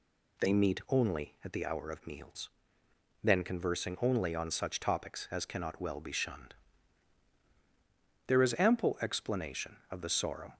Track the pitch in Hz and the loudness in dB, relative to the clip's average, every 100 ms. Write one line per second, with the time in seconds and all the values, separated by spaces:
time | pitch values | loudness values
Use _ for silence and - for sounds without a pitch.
0 | _ _ _ _ 101 101 101 90 - 131 | _ _ _ _ 4 6 4 2 0 2
1 | 113 80 73 _ - 95 80 80 78 78 | 4 0 -4 _ -8 -6 -4 -4 -4 -8
2 | - 71 69 - - _ _ _ _ _ | -8 -12 -12 -14 -14 _ _ _ _ _
3 | _ _ 110 95 87 92 90 87 92 90 | _ _ 4 4 2 -2 -2 -2 -4 -2
4 | 123 123 87 82 82 - 85 - - 90 | 0 2 0 -2 -4 -4 -4 -2 -2 -2
5 | - - - 92 - 98 82 - 85 73 | -4 -12 -6 -6 -6 -6 -6 -4 -6 -6
6 | 76 69 - 69 65 - _ _ _ _ | -6 -6 -6 -8 -16 -20 _ _ _ _
7 | _ _ _ _ _ _ _ _ _ _ | _ _ _ _ _ _ _ _ _ _
8 | _ _ - 131 127 - 196 240 165 - | _ _ 2 4 4 6 4 6 2 0
9 | 110 - - 98 78 65 - - _ 92 | -2 -2 -2 -2 -2 -6 -10 -12 _ -8
10 | 85 - 82 73 - | -2 -2 -2 -4 -10